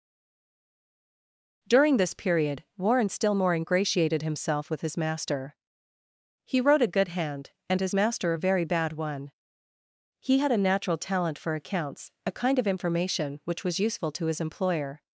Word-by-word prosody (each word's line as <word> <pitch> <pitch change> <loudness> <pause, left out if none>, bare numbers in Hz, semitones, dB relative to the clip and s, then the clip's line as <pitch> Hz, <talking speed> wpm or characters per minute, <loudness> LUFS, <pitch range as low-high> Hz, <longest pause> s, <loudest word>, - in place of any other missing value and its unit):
During 275 +3 +6
this 185 -4 +2
period, 155 -7 -1
Warren 215 +3 +3
still 210 +1 +1
more 185 -3 +3
ingratiated 165 -2 +1
himself 155 -1 -2
with 160 - -4
his 160 +1 -4
master. 155 -3 -3 0.9
He 260 -2 +1
wrote 290 +2 +5
a 245 - +4
good 195 +1 +2
hand, 150 -6 -5 0.2
and 185 0 +2
his 190 0 -1
master 200 -4 +1
a 165 - -2
very 185 0 +2
bad 165 -2 0
one. 150 -3 -6 0.9
He 265 0 +3
had 285 -1 +1
a 240 - +4
natural 190 -3 +1
talent 175 -3 -2
for 160 -1 -4
accounts; 155 -2 -5
a - - -1
kind 255 +2 0
of 240 - +1
information 170 -5 -1
which 170 0 -4
was 180 -1 -1
useful 200 -6 -1
to 165 0 -4
his 160 +1 -2
employer. 155 -3 -3
175 Hz, 160 wpm, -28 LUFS, 155-195 Hz, 0.9 s, During